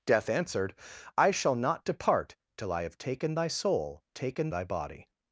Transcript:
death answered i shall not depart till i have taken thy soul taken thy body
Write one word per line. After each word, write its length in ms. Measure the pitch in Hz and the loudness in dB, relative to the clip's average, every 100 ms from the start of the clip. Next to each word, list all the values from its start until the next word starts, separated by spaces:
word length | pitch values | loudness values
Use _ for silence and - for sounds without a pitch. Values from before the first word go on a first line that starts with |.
death 240 | - 113 - | 6 4 4
answered 460 | 123 175 107 95 - - - - - | -2 0 -2 -2 -6 -20 -18 -4 4
i 140 | 175 | 4
shall 240 | 185 156 | 4 2
not 300 | 120 127 165 | 2 0 -2
depart 500 | - 165 - 131 78 - _ - | -4 0 2 2 0 -16 _ -8
till 160 | 101 | -4
i 100 | 85 | -2
have 140 | 85 - | -4 -6
taken 380 | 135 131 160 | -6 -4 -2
thy 120 | 156 165 | -2 -2
soul 540 | - 202 135 73 73 _ | -2 0 0 -2 -10 _
taken 380 | - 135 131 160 | -6 -6 -2 -2
thy 160 | 87 | -2
body 440 | 92 90 73 76 - _ _ | -4 -4 -6 -12 -20 _ _